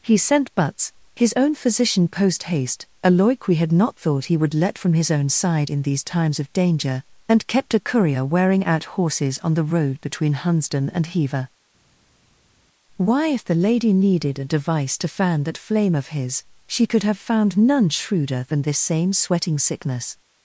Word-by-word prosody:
He 225 -2 +4
sent 285 +6 +2
Butts, - - 0 0.2
his 235 -2 +3
own 280 +4 +3
physician 235 - +2
post 185 0 0
haste, 145 -8 -3 0.2
a 185 - +6
loik 210 +8 +3
we 180 - +3
had 165 0 0
not 195 +10 +2
thought 140 -5 -2
he 170 +4 +1
would 155 0 -1
let 180 +6 0
from 180 -4 0
his 165 0 +2
own 145 -3 0
side 155 -1 +2
in 145 -1 -3
these 140 -1 -2
times 160 -3 -1
of 145 -1 -6
danger, 150 -8 0 0.3
and 225 -1 +4
kept 250 -1 0
a - - +4
courier 165 - 0
wearing 185 +5 +2
out 160 -1 -2
horses 145 -6 -1
on 165 - 0
the 165 +1 +1
road 150 -3 -2
between 150 +1 -2
Hunsdon 145 -3 -1
and 170 -2 -2
Hever. 140 -6 -3 1.5
Why, 240 +12 +1
if 265 -7 -2
the 175 - -1
lady 220 +6 +2
needed 180 -8 +2
a 135 - -6
device 150 -1 -1
to 175 - -3
fan 170 -4 -1
that 160 +1 -6
flame 210 -4 0
of 140 -3 -3
his, 135 -4 -4 0.2
she 235 - +1
could 225 -2 +1
have 210 -1 0
found 210 -2 0
none 235 - +4
shrewder 140 -6 -2
than 150 -2 -1
this 145 0 -1
same 170 +3 +1
sweating 175 -5 +1
sickness." 130 -2 -2
170 Hz, 190 wpm, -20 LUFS, 145-200 Hz, 1.5 s, a